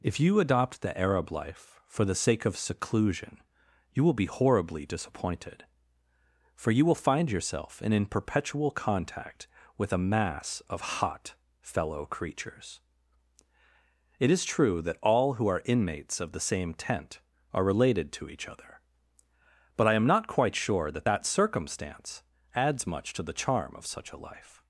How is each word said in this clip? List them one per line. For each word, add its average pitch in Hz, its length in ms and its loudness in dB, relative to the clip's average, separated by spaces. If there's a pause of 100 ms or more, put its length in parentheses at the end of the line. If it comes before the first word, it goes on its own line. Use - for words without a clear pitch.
If - 160 0
you 185 200 6
adopt 131 420 2
the - 180 -6
Arab 92 320 2
life 76 560 -10
for - 200 0
the 92 100 0
sake 117 300 2
of 101 100 2
seclusion - 880 -2 (500)
you 131 100 0
will 160 120 4
be 104 200 0
horribly 87 520 2
disappointed, - 800 -8 (920)
for - 160 0
you 135 140 4
will 165 220 2
find 143 220 2
yourself - 520 -6
in 107 100 0
in 101 140 4
perpetual 143 680 -2
contact - 760 -4 (300)
with 101 160 -2
a 92 140 0
mass 98 640 -2
of - 340 -4
hot - 300 -6 (260)
fellow 78 460 -4
creatures. - 760 -10 (1400)
It 131 100 6
is 180 240 2
true 98 260 4
that - 260 -4
all 123 280 6
who 110 140 2
are 90 180 2
inmates 90 560 0
of 80 100 -6
the - 140 -6
same 90 260 -2
tent - 480 -6 (320)
are 95 200 2
related 101 420 2
to 76 160 -12
each - 180 -12
other, - 320 -20 (960)
but 110 120 4
I 110 80 6
am 110 100 4
not 208 280 2
quite 120 220 2
sure 85 340 0
that - 180 -4
that 104 200 0
circumstance - 960 -4 (340)
adds 135 300 0
much 82 280 -6
to 87 100 -6
the 80 160 -8
charm 110 340 -2
of - 120 -16
such - 260 -12
a 71 60 -14
life. - 520 -18